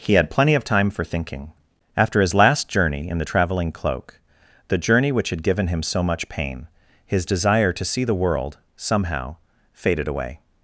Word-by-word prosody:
He 105 Hz, -, +1 dB
had 85 Hz, -4 st, +5 dB
plenty 140 Hz, -, +4 dB
of 140 Hz, -, +1 dB
time 100 Hz, -2 st, +2 dB
for 90 Hz, -4 st, -5 dB
thinking. 80 Hz, -3 st, -8 dB, 0.4 s
After 110 Hz, -1 st, +3 dB
his 95 Hz, -3 st, +2 dB
last 105 Hz, +9 st, +6 dB
journey 80 Hz, -7 st, 0 dB
in 85 Hz, -1 st, -4 dB
the -, -, -1 dB
traveling 90 Hz, 0 st, 0 dB
cloak, -, -, -6 dB, 0.5 s
the 95 Hz, -, +2 dB
journey 115 Hz, +9 st, +3 dB
which 110 Hz, -6 st, -1 dB
had 80 Hz, -3 st, -5 dB
given 95 Hz, -1 st, +1 dB
him 85 Hz, -2 st, -3 dB
so 90 Hz, +3 st, -1 dB
much 85 Hz, -1 st, -2 dB
pain, 65 Hz, -3 st, -7 dB, 0.4 s
his 95 Hz, -4 st, -1 dB
desire 100 Hz, 0 st, +2 dB
to 95 Hz, -, -6 dB
see 125 Hz, +8 st, -1 dB
the 110 Hz, -4 st, 0 dB
world 90 Hz, 0 st, -2 dB, 0.2 s
somehow 80 Hz, -, -2 dB, 0.4 s
faded -, -, -1 dB
away. 70 Hz, -4 st, -6 dB
90 Hz, 185 wpm, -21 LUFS, 80-105 Hz, 0.5 s, last